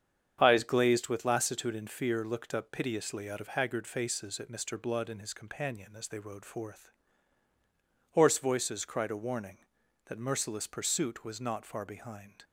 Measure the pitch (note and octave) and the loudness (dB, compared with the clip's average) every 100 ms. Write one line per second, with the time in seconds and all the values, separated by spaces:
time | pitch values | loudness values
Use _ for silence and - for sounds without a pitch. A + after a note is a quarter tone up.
0 | _ _ _ - C3 A#2 - B2 B2 A#2+ | _ _ _ 8 10 10 6 6 6 6
1 | - A#2 B2 A#2+ - A#2+ B2 A2 G#2+ - | 2 -2 2 2 2 -2 -4 -4 -8 -4
2 | B2+ A2+ A2 A#2 - A2+ - - C3 G#2+ | 0 0 0 -6 -2 -4 -4 -6 -2 -2
3 | - G#2+ G2+ G2+ G#2 - B2+ A#2 G#2 C3+ | -4 -6 -6 -8 -4 -2 0 -2 -4 -4
4 | A#2+ - G2+ - A2+ A2+ - A2 A#2+ A#2 | -2 -4 -6 -10 -8 -8 -6 -4 -2 -2
5 | A2+ G#2+ G#2+ - G#2+ - C#3+ A2+ F#2+ G#2+ | -2 -8 -10 -12 -12 -6 -6 -6 -12 -14
6 | - A2 G#2 G2+ - A#2+ A2 G2 - _ | -10 -10 -10 -14 -10 -8 -8 -12 -20 _
7 | _ _ _ _ _ _ _ _ _ _ | _ _ _ _ _ _ _ _ _ _
8 | _ - D#3 - C3 B2+ - G2+ - B2+ | _ 8 8 8 0 0 0 -4 -4 -2
9 | G#2+ G#2 A#2 B2 G2 F#2 _ _ _ _ | -2 -2 -2 -4 -6 -14 _ _ _ _
10 | - A2 B2 C3+ - G#2+ - - - - | -12 -6 -2 -2 -2 -4 -6 -4 -2 0
11 | C3+ - A2+ A2 B2 G#2+ - A2 G2+ G2+ | 0 -4 -10 -6 -4 -4 -4 -8 -8 -10
12 | A#2+ G#2 G2+ - - | -12 -14 -16 -20 -20